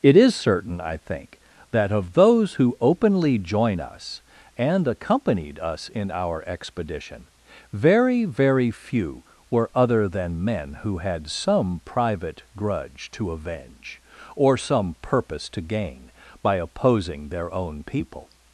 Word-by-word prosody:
It 140 0 +10
is 250 0 +10
certain, 85 - -1
I 80 -1 -6
think, 80 - -11 0.3
that 105 -3 +2
of 100 -4 -2
those 220 - +6
who 125 -3 +3
openly 175 - +4
join 105 +1 0
us - - -11 0.4
and 165 +9 +1
accompanied 85 - -1
us 80 -1 -6
in 105 -4 -5
our 85 -3 -4
expedition, - - -10 0.5
very, 230 - +5
very 135 - +3
few - - -5 0.3
were 115 -1 +1
other 120 -5 +4
than 90 -2 -5
men 75 -11 -4
who 100 -4 -4
had 85 -4 -5
some 90 - 0
private 115 -7 -3
grudge 105 -1 -6
to - - -5
avenge, 80 -5 -11 0.4
or 135 -2 +5
some 105 - -1
purpose - - -3
to - - -7
gain, 80 -9 -7 0.3
by 100 - +3
opposing 90 - 0
their 85 +1 -7
own 85 -6 -6
people. - - -7
105 Hz, 135 wpm, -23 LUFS, 85-130 Hz, 0.5 s, It